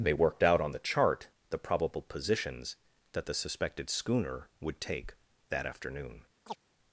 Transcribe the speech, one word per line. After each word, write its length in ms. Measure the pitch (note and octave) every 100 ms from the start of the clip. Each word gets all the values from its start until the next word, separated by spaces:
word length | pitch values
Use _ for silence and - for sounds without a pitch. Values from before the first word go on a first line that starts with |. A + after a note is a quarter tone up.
They 100 | E2+
worked 300 | D2 D#2+ -
out 200 | F2 E2+
on 100 | D2+
the 80 | C2
chart 480 | - - A2+ C2 - _ _
the 80 | D#2+
probable 420 | - E2+ D#2+ -
positions 760 | - D#2 C#2 - D2+ B1 A#1+ - _ _ _
that 140 | F2 E2+
the 80 |
suspected 560 | E2+ - - E2+ - C#2
schooner 580 | - - A#2+ C#2 B1+ - _
would 180 | D#2 D2+
take 340 | - D2 - - _ _ _
that 160 | C3+ C3+
afternoon. 580 | - B2+ C3+ C3 A1+ - _ - - _ _ _